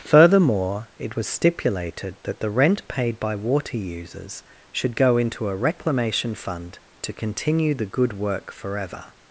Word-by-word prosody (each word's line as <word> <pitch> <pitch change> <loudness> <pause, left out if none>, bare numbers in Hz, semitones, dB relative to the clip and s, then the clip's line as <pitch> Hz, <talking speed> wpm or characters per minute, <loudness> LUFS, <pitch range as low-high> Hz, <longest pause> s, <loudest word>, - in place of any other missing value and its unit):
Furthermore 125 - +6
it 115 - -8
was 110 -3 -3
stipulated 95 - -1
that - - -6
the 110 - -2
rent 140 - +3
paid 120 -3 -2
by 110 0 -2
water 120 +5 -1
users 85 -4 -9 0.3
should 120 -2 -2
go 125 -1 +5
into 115 -2 -1
a 95 - -3
reclamation 125 - 0
fund 90 -4 -9 0.2
to - - -5
continue 155 +8 0
the 115 -5 -3
good 125 +4 0
work 100 -1 -4
forever. 100 -2 -7
115 Hz, 150 wpm, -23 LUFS, 100-135 Hz, 0.3 s, Furthermore